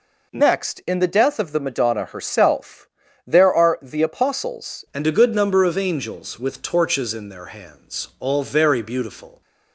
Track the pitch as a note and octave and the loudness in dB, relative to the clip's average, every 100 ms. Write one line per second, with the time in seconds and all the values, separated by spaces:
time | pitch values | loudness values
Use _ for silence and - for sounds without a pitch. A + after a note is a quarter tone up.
0 | _ _ _ A#3 C#4 F3 - - - F3+ | _ _ _ 2 4 4 -4 -8 -4 0
1 | F3 G3 C4+ C#4+ E3 D3 C#3 A#2+ A#2+ A2 | 2 4 2 0 -4 -2 -4 0 0 0
2 | F#2+ G#2 - - F3+ G2+ - - _ _ | -4 -8 -4 2 4 2 -6 -20 _ _
3 | _ _ - D#3+ F#3+ D#3+ E3+ - C3 D3+ | _ _ 2 4 6 6 2 2 -6 -2
4 | D#3 - C#4 C4 G2+ A#1+ - - - C#3+ | -2 0 -2 0 -6 -8 -14 -16 -10 -4
5 | D3+ D#3 A#3 G#3 G3+ F#3+ F#3 E3 F#3+ D#3 | 0 4 4 4 2 2 2 0 -2 -4
6 | A#2 F2+ - - C3 - - - - - | -6 -10 -14 -6 -8 -6 -4 0 0 -2
7 | A#2+ A2+ G#2 F#2 F2+ G#2 F2 D2 _ - | -4 -8 -10 -14 -16 -16 -18 -20 _ -12
8 | - _ B2+ C#3+ B2 C#3+ D#3 C3 G#2+ B2+ | -12 _ -2 -2 0 2 2 2 -2 -4
9 | A2+ - D#2+ D#2 _ _ _ | -6 -10 -20 -20 _ _ _